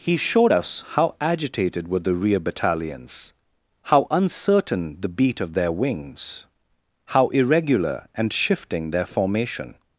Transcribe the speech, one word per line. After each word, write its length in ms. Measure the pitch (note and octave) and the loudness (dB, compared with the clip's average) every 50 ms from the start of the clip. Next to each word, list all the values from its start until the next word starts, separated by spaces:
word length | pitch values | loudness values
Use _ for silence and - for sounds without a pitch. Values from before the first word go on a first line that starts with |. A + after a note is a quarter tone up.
He 160 | - E3+ F3 | 0 0 0
showed 340 | D#3 - - - A#3 A#3 A#3 | 0 0 2 4 4 6 6
us 360 | G#2 F2 F2 - - - - - | 4 2 2 -2 -6 -6 -6 -2
how 240 | - C#3+ E3 D#3+ - _ | 0 2 2 2 0 _
agitated 680 | D3 E3 E3+ E3 D#3 C3 - A2+ F#2+ F2+ - F2+ E2+ E2 | -2 -2 -2 -2 -4 -4 -2 -2 -2 -2 -2 -4 -4 -2
were 100 | F2+ F#2 | -2 -2
the 140 | E2 F#2 F2+ | 0 0 0
rear 260 | F2 F#2+ G#2 G2+ F#2+ | 2 2 2 2 2
battalions, 920 | D#2+ F2 - - - F#2 E2 E2 E2 D#2 C#2+ B1 B1 B1 - - - - _ _ _ _ _ _ _ _ _ _ _ - | 0 -4 -4 0 0 0 0 0 -4 -8 -10 -12 -12 -10 -10 -10 -10 -12 _ _ _ _ _ _ _ _ _ _ _ 4
how 160 | D3+ C#3+ C#3 - | 4 4 4 4
uncertain 880 | - F3+ G3 F3+ - - - - G3+ G3+ - - A#2+ F#2 E2+ D#2+ D2 | 0 0 2 0 0 -2 2 2 2 2 2 0 -4 -4 -4 -6 -8
the 120 | E2+ G2 F#2+ | -6 -8 -6
beat 320 | F2 A#2+ C3 C3 A#2 - | 0 0 0 0 0 -4
of 100 | G2 E2 | -6 -2
their 220 | D#2+ F#2 F2 E2+ E2 | 0 0 0 0 0
wings, 720 | F2 B2 C#3+ A2 D#2 C#2+ C3+ B2 - - - - - - _ _ _ _ _ _ _ _ _ _ _ _ | -2 -2 -2 -2 -6 -8 -10 -10 -10 -10 -8 -10 -12 -16 _ _ _ _ _ _ _ _ _ _ _ _
how 200 | - - C3+ C3 | 0 2 2 4
irregular 800 | - - C3+ B2+ B2 D3+ E3+ E3 D3 C3 G2+ E2+ D2+ C2+ G#1+ - - _ | 4 4 2 4 4 2 2 4 2 2 2 2 0 -2 -6 -8 -12 _
and 160 | - A2 G#2+ | -2 -2 -2
shifting 600 | - - - - G3 - - _ G2+ E2 D#2+ D#2 | 0 -2 0 0 -2 -2 -2 _ -4 -4 -4 -2
their 140 | D#2 F2 F2+ | -2 -2 -4
formation. 720 | - - - F#2+ F#2+ G2+ A2 A#2+ A#2+ - - C#2 A#2+ G#2+ _ _ _ _ | -2 -2 -2 -2 0 0 -2 -4 -4 -8 -12 -12 -14 -16 _ _ _ _